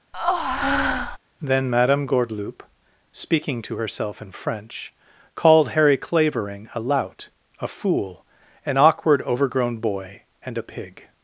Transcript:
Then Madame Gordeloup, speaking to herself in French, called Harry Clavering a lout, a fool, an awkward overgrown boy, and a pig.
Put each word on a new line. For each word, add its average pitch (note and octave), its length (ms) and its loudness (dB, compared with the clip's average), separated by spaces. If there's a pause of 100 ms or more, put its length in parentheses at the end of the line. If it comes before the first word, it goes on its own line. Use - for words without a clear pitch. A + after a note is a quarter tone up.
(1400)
Then C3 280 2
Madame B2+ 360 4
Gordeloup, A#2 560 -2 (500)
speaking C#3+ 500 -2
to A2 140 -6
herself G#2+ 440 -6
in F#2+ 120 -12
French, - 600 -8 (420)
called D#3+ 360 6
Harry D3 260 4
Clavering A2+ 800 -2
a A#2 60 -4
lout, A#2 500 -4 (300)
a B2 80 -6
fool, A2 580 -2 (400)
an C3+ 100 0
awkward D3 460 4
overgrown B2 560 0
boy, G2 440 -6 (220)
and A#2+ 140 -6
a A2 40 -4
pig. - 460 -14 (160)